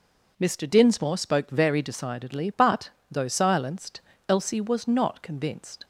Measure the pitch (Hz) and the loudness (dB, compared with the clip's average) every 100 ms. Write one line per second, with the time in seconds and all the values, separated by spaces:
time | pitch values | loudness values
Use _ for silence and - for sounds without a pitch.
0 | _ _ _ _ 180 - 147 208 240 208 | _ _ _ _ -2 -2 4 6 6 4
1 | 151 180 - 147 - 135 160 147 135 - | -2 -2 0 0 0 2 2 2 -2 -8
2 | 131 120 127 143 180 - 254 214 - _ | -8 -8 -8 -6 -6 2 2 2 -6 _
3 | _ 143 127 - 190 180 127 185 - - | _ -4 -4 0 2 2 -2 -8 -14 -20
4 | _ _ - 190 - 220 208 233 - 240 | _ _ 0 0 0 -6 -2 -4 0 0
5 | 226 - - 143 151 - - - | 0 -4 -10 -6 -6 -6 -16 -20